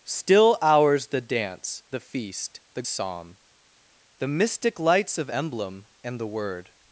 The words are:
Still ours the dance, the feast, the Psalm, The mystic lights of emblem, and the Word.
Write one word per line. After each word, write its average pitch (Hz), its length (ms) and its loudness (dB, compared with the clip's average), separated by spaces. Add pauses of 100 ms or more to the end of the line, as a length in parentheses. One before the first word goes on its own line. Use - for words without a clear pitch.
Still 214 580 6
ours 147 460 6
the 131 140 -2
dance, 110 680 -4
the 127 100 -6
feast, - 600 -10 (140)
the 127 140 -6
Psalm, 87 500 -8 (800)
The 135 80 -2
mystic 185 520 -4
lights 170 380 0
of 143 120 -6
emblem, 107 580 -6 (160)
and 123 160 -8
the 113 80 -6
Word. 101 440 -8 (200)